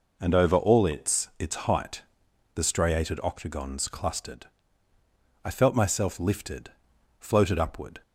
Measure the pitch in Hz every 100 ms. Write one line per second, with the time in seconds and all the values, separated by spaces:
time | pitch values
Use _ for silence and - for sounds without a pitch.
0 | _ _ 90 90 87 90 101 117 92 73
1 | - - - _ 80 - - 90 - -
2 | _ _ _ _ _ - 82 - 85 80
3 | 80 - 87 - - 76 69 67 - -
4 | 90 - - - - _ _ _ _ _
5 | _ _ _ _ 92 - 131 127 101 -
6 | 98 - 90 101 - 65 - _ _ _
7 | _ _ - 107 95 82 80 - 69 -
8 | _